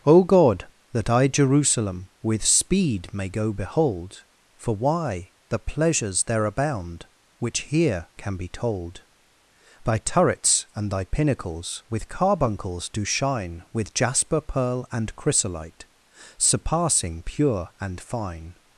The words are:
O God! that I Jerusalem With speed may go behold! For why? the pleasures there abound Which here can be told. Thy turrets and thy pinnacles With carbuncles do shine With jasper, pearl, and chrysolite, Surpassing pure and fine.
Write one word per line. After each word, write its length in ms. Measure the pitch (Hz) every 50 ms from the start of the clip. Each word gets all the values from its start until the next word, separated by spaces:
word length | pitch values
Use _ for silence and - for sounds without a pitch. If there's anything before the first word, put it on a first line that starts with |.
| _
O 180 | 147 156 180 190
God! 440 | 170 196 185 160 123 98 87 - - _ _ _ _ -
that 180 | 117 104 -
I 160 | 117 123 135
Jerusalem 800 | 139 - - 143 131 135 147 143 - - 127 110 98 90 90 95 - _ _ -
With 200 | 110 110 104 -
speed 680 | - - - - - 180 196 190 147 110 92 87 - -
may 160 | 98 95 92
go 240 | 90 110 107 110 104
behold! 720 | 101 98 - - 156 165 139 98 85 85 98 - - - _ _ _ _ _ _
For 200 | _ - 120 110
why? 580 | 98 117 139 160 175 165 135 98 87 90 - _ _ _ _
the 100 | - 110
pleasures 640 | - - - 143 156 165 156 - - 101 92 - -
there 220 | - 117 110 107
abound 600 | 107 107 - 139 156 139 101 85 87 85 82 - _ _ _ _ _ _
Which 240 | _ 117 117 - - - -
here 400 | 151 160 170 143 98 85 80 - _
can 180 | - - 101 98
be 120 | 87 92
told. 560 | 90 - - - 120 107 92 85 87 87 - _ _ _ _ _ _ _ _ _ _ _ _ _ - - _ -
Thy 160 | - 117 107
turrets 680 | - - - 175 185 135 - - - - - - - _ _
and 160 | 110 104 101
thy 120 | 101 95 95
pinnacles 800 | - - - 151 147 120 - - 90 82 85 90 - - - _ _
With 180 | 113 107 -
carbuncles 800 | - - - 180 196 202 165 143 117 104 90 - 98 87 87 - -
do 140 | - 113
shine 640 | 101 - - - 135 139 139 117 95 87 85 85 - _
With 200 | - 117 104 -
jasper, 480 | _ - 123 113 131 - - - 160 151
pearl, 460 | - - - 139 127 123 123 127 123 -
and 240 | - 120 110 107 -
chrysolite, 680 | - - 151 139 - - 98 87 80 80 82 _ _ - _ _ _ _ _ _ - - - -
Surpassing 840 | - - - - 123 - - 156 165 175 156 - - - 87 80 85
pure 480 | - - - - 147 143 113 92 82 - _ _
and 200 | 98 95 90 85
fine. 580 | - - - 117 107 92 85 80 80 85 87 _ _ _ _